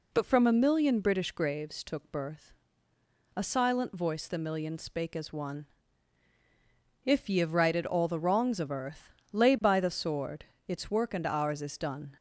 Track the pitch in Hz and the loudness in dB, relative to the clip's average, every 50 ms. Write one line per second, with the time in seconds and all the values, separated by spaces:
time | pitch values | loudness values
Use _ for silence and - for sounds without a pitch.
0 | _ _ _ - 208 - 269 247 240 240 226 233 254 285 311 320 302 285 247 220 | _ _ _ 0 2 4 4 6 6 6 6 6 4 4 4 4 4 2 2 2
1 | 190 208 196 185 175 - - - 165 147 143 151 151 151 - - - - 160 147 | 2 2 0 0 -2 -4 -2 -2 -2 -2 -2 -4 -8 -10 -10 -12 -8 -8 -8 -8
2 | _ _ - 147 139 139 156 156 - - - _ _ _ _ _ _ _ _ _ | _ _ -6 -6 -6 -6 -10 -12 -18 -20 -20 _ _ _ _ _ _ _ _ _
3 | _ _ _ _ _ _ _ - 202 - - 262 247 247 247 247 247 - - 165 | _ _ _ _ _ _ _ -6 -6 -2 0 2 2 2 2 0 -2 -4 -4 -2
4 | 175 165 156 160 - - - 165 160 156 160 160 156 156 160 156 - - _ 170 | -2 -2 -2 -2 -6 -6 -6 -4 -4 -4 -4 -4 -4 -4 -6 -8 -10 -8 _ -4
5 | 165 165 - 160 156 - - 151 147 139 143 147 147 _ _ _ _ _ _ _ | -6 -4 -4 -8 -8 -6 -6 -6 -6 -6 -6 -10 -12 _ _ _ _ _ _ _
6 | _ _ _ _ _ _ _ _ _ _ _ _ _ _ _ _ _ _ _ _ | _ _ _ _ _ _ _ _ _ _ _ _ _ _ _ _ _ _ _ _
7 | _ 254 285 269 - - 196 180 170 156 160 170 165 165 165 170 170 - - 175 | _ 2 2 2 2 0 0 0 2 2 2 4 4 4 2 0 -2 0 0 0
8 | 170 165 175 160 160 180 190 220 240 254 226 180 156 139 143 135 131 139 151 - | 0 0 -2 0 2 2 2 2 2 0 -2 -2 -4 -4 -4 -6 -6 -8 -12 -14
9 | - - _ _ _ _ - 208 233 254 269 233 208 208 196 190 180 180 - - | -20 -20 _ _ _ _ 0 4 4 4 4 4 4 4 4 4 2 0 -4 -2
10 | - 170 151 143 135 139 147 147 - _ _ _ _ - 180 - - - 202 220 | -4 -2 -2 -2 -4 -6 -8 -12 -14 _ _ _ _ -8 -8 -8 -6 -2 -2 -2
11 | 240 233 - 180 160 160 - 151 151 151 151 147 147 143 - - - 147 131 143 | -2 -2 -4 -4 -2 -2 0 0 0 -2 -2 -4 -6 -10 -6 -6 -6 -4 -4 -6
12 | 147 139 135 _ | -10 -14 -14 _